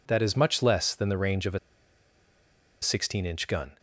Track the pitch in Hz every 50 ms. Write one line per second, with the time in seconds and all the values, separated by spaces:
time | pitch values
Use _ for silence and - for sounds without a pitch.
0 | _ - 113 110 110 104 - 131 147 160 - - 131 120 107 85 - - - -
1 | 104 101 98 92 98 98 98 95 87 98 90 101 _ _ _ _ _ _ _ _
2 | _ _ _ _ _ _ _ _ _ _ _ _ _ _ _ _ - - - 104
3 | - - - 104 92 87 82 - - - 110 85 69 67 - _